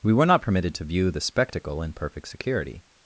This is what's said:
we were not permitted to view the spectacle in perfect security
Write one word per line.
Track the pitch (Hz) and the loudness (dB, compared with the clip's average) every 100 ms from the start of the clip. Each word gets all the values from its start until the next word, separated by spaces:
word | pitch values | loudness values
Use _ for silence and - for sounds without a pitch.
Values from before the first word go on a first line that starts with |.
we | 107 | 4
were | 113 | 4
not | 165 180 | 6 4
permitted | - 92 87 | 4 0 0
to | - | -4
view | 78 87 92 | -2 0 0
the | 78 | 0
spectacle | - - 127 - - 76 | -2 -2 -2 -4 -6 -6
in | 80 | -6
perfect | - 76 - - | -6 -8 -8 -16
security | - - 123 71 - _ _ | -10 -4 -4 -4 -12 _ _